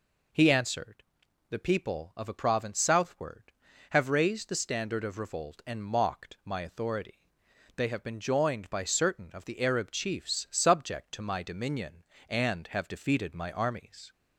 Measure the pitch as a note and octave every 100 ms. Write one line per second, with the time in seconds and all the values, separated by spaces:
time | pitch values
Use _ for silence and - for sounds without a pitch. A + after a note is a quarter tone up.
0 | _ _ _ - D#3 C3 B2 - - -
1 | _ _ _ _ _ A#2 - F#3 - E2
2 | E2 - A2 - B2 A2 G#2+ G#2+ - E3
3 | F3 _ - - _ _ _ - - D3+
4 | C3 C#3+ E3+ G#3+ - F#3 - A#2 A2 A2+
5 | G#2 G2 G#2+ E2+ D2+ - - A#2 G2+ A#2
6 | G#2 - - - - F#2+ E2+ - A#2 A2
7 | - _ _ _ _ _ - - A#2+ A#2
8 | A#2 A2+ A#2+ C3 D#3 A#2+ F#2+ G2+ F#2+ -
9 | E3+ F#3 E2+ G2 G#2+ A2 B2+ B2+ G#2 -
10 | G3 C#3 - - - - E3 F3 - D2+
11 | _ - G#2 F#2+ F2+ F2+ B2+ C#3+ F#2 E2+
12 | _ - - A2+ B2 F2+ D#2 G#2 - F2+
13 | - C#3 F2+ E2 F2 G2 A#2+ A2+ - -
14 | - _ _